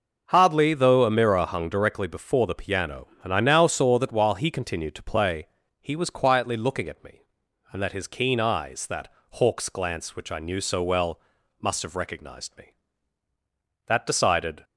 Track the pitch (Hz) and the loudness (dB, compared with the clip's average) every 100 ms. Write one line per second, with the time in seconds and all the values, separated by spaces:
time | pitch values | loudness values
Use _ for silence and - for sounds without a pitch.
0 | _ _ _ 175 185 156 151 151 127 127 | _ _ _ 4 6 4 2 4 6 6
1 | 117 110 113 92 82 90 82 101 107 - | 6 4 4 4 0 -2 -2 0 -2 -2
2 | 92 82 - 135 101 - - 95 80 67 | -6 -8 -2 0 2 -2 -2 -2 -2 -8
3 | - _ 92 95 123 156 165 - 131 123 | -16 _ -2 0 4 4 4 4 2 2
4 | 131 110 107 95 160 143 120 90 78 - | 2 0 0 0 -2 -4 -6 -6 -6 -8
5 | - 101 101 80 - _ _ _ - 156 | -4 0 0 -2 -10 _ _ _ -10 -6
6 | 170 - 135 127 117 117 117 127 82 69 | -6 0 2 2 0 -2 -2 -4 -8 -12
7 | - _ _ _ _ _ _ 92 98 98 | -20 _ _ _ _ _ _ -6 -6 -6
8 | - - 127 120 113 92 69 64 - 80 | -12 -4 -2 0 0 -2 -6 -12 -10 -10
9 | - _ _ - 120 - - - 90 82 | -10 _ _ 0 0 0 -10 -4 -4 -4
10 | - - - 82 80 95 - 92 90 90 | -8 -14 -10 -10 -6 -6 -4 -2 0 0
11 | 85 80 _ _ _ _ 104 - 85 87 | 0 -6 _ _ _ _ -4 -4 -6 -8
12 | 87 85 73 64 - - - _ _ _ | -8 -10 -14 -16 -16 -18 -20 _ _ _
13 | _ _ _ _ _ _ _ _ - 117 | _ _ _ _ _ _ _ _ -2 -2
14 | - - 107 85 82 76 - | 0 0 2 2 -2 -10 -20